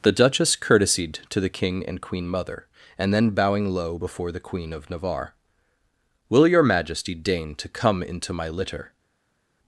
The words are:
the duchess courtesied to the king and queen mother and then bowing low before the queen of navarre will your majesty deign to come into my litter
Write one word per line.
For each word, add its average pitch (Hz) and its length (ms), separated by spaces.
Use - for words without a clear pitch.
the 107 80
duchess 131 440
courtesied 95 640
to - 100
the 95 100
king 92 360
and 92 160
queen 90 260
mother 87 380
and 98 160
then 110 180
bowing 101 380
low 87 300
before 87 340
the 85 100
queen 82 320
of 78 160
navarre 87 460
will 139 180
your 175 160
majesty 87 520
deign 80 420
to - 100
come 98 380
into 87 280
my 82 160
litter 85 440